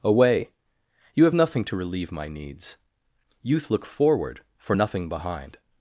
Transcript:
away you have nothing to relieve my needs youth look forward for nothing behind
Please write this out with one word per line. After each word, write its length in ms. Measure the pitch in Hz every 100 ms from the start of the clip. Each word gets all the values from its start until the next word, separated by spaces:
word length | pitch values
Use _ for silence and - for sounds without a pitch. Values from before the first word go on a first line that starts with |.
away 460 | 104 110 123 104 - _ _ _ _ _ _
you 120 | -
have 100 | 165
nothing 300 | 165 160 123 101
to 100 | 95
relieve 360 | 90 92 87
my 160 | 80 76
needs 500 | 76 73 69 - - _ _ _ _ _ _
youth 280 | 117 156 -
look 140 | 107
forward 580 | - - 147 131 69 - _ _
for 180 | -
nothing 360 | 98 107 98 85
behind 480 | 82 87 82 69 - _ _